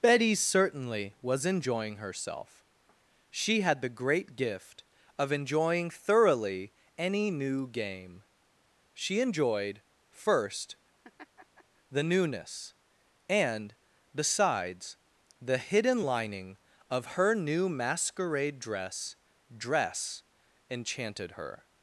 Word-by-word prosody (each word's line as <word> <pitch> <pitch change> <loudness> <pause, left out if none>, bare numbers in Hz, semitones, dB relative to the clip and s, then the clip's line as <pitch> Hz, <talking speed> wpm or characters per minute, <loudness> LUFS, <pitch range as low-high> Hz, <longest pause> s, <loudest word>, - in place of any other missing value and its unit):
Betty 235 -2 +8
certainly 130 - +2
was 130 +5 0
enjoying 125 - -1
herself. 100 -3 -9 0.6
She 220 0 +2
had 155 -8 +2
the 130 - -2
great 130 +9 0
gift - - -5 0.4
of 140 0 0
enjoying 160 +4 +1
thoroughly 120 - +3 0.2
any 200 +5 0
new 135 -4 -2
game. 95 -6 -8 0.7
She 195 +4 -1
enjoyed, 105 - 0 0.3
first, - - 0 1.1
the 145 +2 0
newness; 170 -3 -1 0.6
and, 110 -2 +1 0.4
besides, 90 +1 +1 0.4
the 130 +1 +1
hidden 220 - +3
lining 105 -7 -3 0.3
of 125 -1 -3
her 195 +5 +4
new 175 -1 0
masquerade 145 0 -1
dress 95 -6 -6 0.4
dress - - -1 0.5
enchanted 120 -2 -5
her. - - -12
135 Hz, 95 wpm, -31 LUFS, 110-180 Hz, 1.1 s, Betty